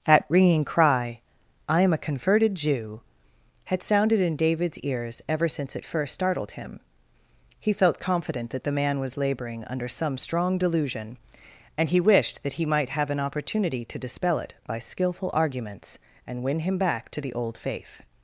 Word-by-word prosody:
That 155 0 +8
ringing 175 -2 +5
cry, 125 -8 +3 0.5
"I 165 +3 +4
am 190 -2 +5
a 160 - +2
converted 195 - +2
Jew," 120 -9 -2 0.6
had 185 -1 -2
sounded 210 +1 +4
in 165 -4 0
David's 165 +1 +1
ears 120 -4 -4
ever 160 +1 +1
since 140 -2 -2
it - - -6
first 150 -4 -1
startled 185 - -1
him. - - -11 0.8
He 210 - 0
felt 185 -4 +3
confident 150 -10 -2
that 130 - -5
the 145 - -1
man 145 -1 0
was 135 0 -5
laboring 120 -5 -3
under 125 -1 -5
some 150 -2 +1
strong 175 +6 0
delusion, 145 -10 -1 0.6
and 160 +1 +1
he 180 0 +4
wished 195 -2 +4
that 140 - -3
he 165 - -2
might 150 -3 +1
have 145 +1 -1
an 145 0 -1
opportunity 145 - -2
to - - -8
dispel 155 +6 0
it - - -10
by 115 +1 -5
skillful 180 - 0
arguments, 125 - -1 0.3
and 125 0 -7
win 140 +4 -1
him 185 +3 -1
back 170 -12 -1
to 150 - -5
the 135 -3 -6
old 115 -1 -4
faith. - - -8
150 Hz, 180 wpm, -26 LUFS, 130-175 Hz, 0.8 s, That